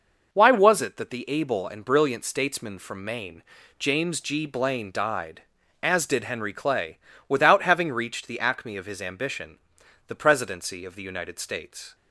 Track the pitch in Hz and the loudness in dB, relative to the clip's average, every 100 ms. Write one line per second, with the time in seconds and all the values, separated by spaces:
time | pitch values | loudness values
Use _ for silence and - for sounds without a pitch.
0 | _ _ _ 196 233 240 208 196 107 - | _ _ _ 6 8 10 8 6 0 -6
1 | 113 123 - 151 143 104 92 104 104 139 | -8 -8 -4 -4 0 -2 -2 -8 0 2
2 | 151 117 - - 139 - 113 95 - 98 | 2 -2 -6 -4 -4 -6 -10 -12 -12 -10
3 | 101 120 95 82 _ - - _ 139 147 | -8 -8 -10 -16 _ -20 -20 _ -2 0
4 | 175 156 - 147 151 131 131 127 101 104 | -2 -4 -4 -4 -4 -2 -2 -2 -6 -4
5 | 104 101 82 80 _ _ _ _ 156 180 | -4 -4 -8 -16 _ _ _ _ 0 0
6 | 143 123 120 117 104 95 143 123 82 - | 0 -2 -2 -6 -8 -4 -2 -2 -4 -12
7 | - - _ 135 151 196 180 170 170 120 | -20 -20 _ 4 6 6 6 2 2 -2
8 | 117 - - 117 120 127 123 101 92 95 | -4 -8 -10 -2 -2 -2 -8 -10 -10 -8
9 | 92 92 131 - 80 78 _ _ - _ | -8 -6 -6 -6 -12 -16 _ _ -20 _
10 | _ 113 151 147 104 90 - 92 92 92 | _ 2 4 4 0 -8 -8 -10 -14 -12
11 | 95 92 85 85 - 95 - - - _ | -8 -8 -8 -10 -8 -8 -10 -18 -18 _
12 | _ | _